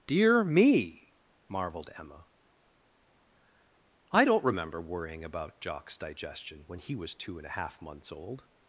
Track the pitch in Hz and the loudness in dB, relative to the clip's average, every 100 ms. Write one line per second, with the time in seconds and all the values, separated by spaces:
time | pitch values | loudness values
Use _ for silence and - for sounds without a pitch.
0 | - 156 220 233 190 156 262 220 87 - | 0 4 6 6 6 8 8 8 2 -8
1 | _ _ _ _ _ 98 90 82 71 - | _ _ _ _ _ -4 -4 -6 -12 -16
2 | 76 73 - _ _ _ _ _ _ _ | -16 -18 -20 _ _ _ _ _ _ _
3 | _ _ _ _ _ _ _ _ _ _ | _ _ _ _ _ _ _ _ _ _
4 | _ 190 269 220 131 95 80 82 82 87 | _ 4 4 4 2 0 -4 -8 -6 -6
5 | 80 80 80 82 78 _ 90 73 - - | -6 -8 -10 -8 -10 _ -10 -10 -10 -10
6 | 80 76 78 71 - 78 78 85 - 135 | -10 -10 -12 -12 -16 -18 -16 -14 -10 -8
7 | 82 - - 85 73 98 82 - 78 73 | -8 -10 -12 -12 -10 -8 -8 -10 -16 -14
8 | - 76 90 131 _ _ | -14 -12 -12 -14 _ _